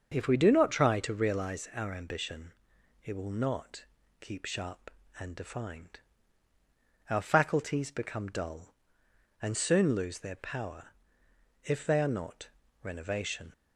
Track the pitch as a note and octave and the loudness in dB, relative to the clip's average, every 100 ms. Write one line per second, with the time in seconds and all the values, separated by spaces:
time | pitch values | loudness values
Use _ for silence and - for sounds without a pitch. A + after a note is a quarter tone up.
0 | _ C#3+ B2+ B2+ F3 D4+ D#4 - C3+ G#2+ | _ -2 2 6 8 8 4 6 4 4
1 | - G#2 A2 G2 F#2+ F#2 - - G#2+ F#2 | -2 0 2 2 -2 -6 -8 -6 -4 -6
2 | F2 E2+ - D#2+ E2 _ _ _ _ _ | -8 -6 -6 -8 -14 _ _ _ _ _
3 | - G2 G2 G#2 C3 G#2 - - - _ | -8 -6 -4 0 0 -2 -6 -18 -18 _
4 | _ _ - G2 - - F2+ F2+ - - | _ _ -12 -10 -6 -6 -6 -10 -18 -20
5 | - - F2+ E2+ F2 B2 G#2+ E2 E2+ - | -20 -12 -12 -10 -8 -8 -8 -10 -16 -20
6 | _ _ _ _ _ _ _ _ _ _ | _ _ _ _ _ _ _ _ _ _
7 | - G#2+ - D#3 D3 D3+ - C#3+ C3+ - | -2 -2 4 4 4 0 0 -4 -2 -6
8 | - A2+ G2+ G2 E2 D#2 E2+ _ _ _ | -6 -6 -6 -4 -6 -8 -16 _ _ _
9 | _ _ _ _ A2 A2 - F3 F3+ G#2+ | _ _ _ _ -4 -2 4 6 6 2
10 | F2+ F2 G2 F#2 - C3 G2+ D#2+ - _ | -2 -6 -10 -10 -8 -6 -6 -8 -18 _
11 | _ _ _ _ _ _ - C#3+ - D3+ | _ _ _ _ _ _ -4 -2 2 4
12 | D3 A2 E2+ - - _ _ _ F#2+ E2+ | 4 0 -4 -10 -20 _ _ _ -8 -8
13 | F2 G#2 F#2+ - E2+ _ _ | -4 -2 -2 -6 -10 _ _